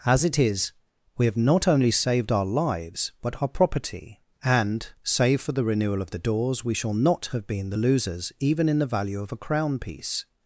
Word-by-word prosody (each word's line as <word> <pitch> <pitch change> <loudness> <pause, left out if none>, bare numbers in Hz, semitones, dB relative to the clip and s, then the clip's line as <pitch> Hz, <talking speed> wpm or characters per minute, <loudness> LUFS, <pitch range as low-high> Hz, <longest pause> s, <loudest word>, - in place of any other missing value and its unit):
As 130 +6 +6
it 155 -4 +2
is 105 -8 +3 0.4
we 120 - +1
have 115 -1 -1
not 155 +12 +3
only 135 -9 +4
saved 125 0 +3
our 100 -1 +1
lives 95 - -1
but 120 +4 -7
our 140 - 0
property, 140 - -2 0.2
and 115 -3 +1 0.2
save 130 +2 +4
for - - -3
the 135 -3 -2
renewal 105 -3 -1
of 95 - -8
the - - -8
doors 115 +6 -1
we 115 - -3
shall 110 -1 -3
not 155 +11 +1
have 115 -6 -6
been 100 -3 -6
the 105 - -5
losers 105 -7 +1
even 155 +3 +1
in 150 0 +1
the 150 - +1
value 100 -5 -4
of 100 - -10
a - - -6
crown 150 +2 -3
piece. 95 -8 -3
120 Hz, 205 wpm, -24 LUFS, 105-140 Hz, 0.4 s, As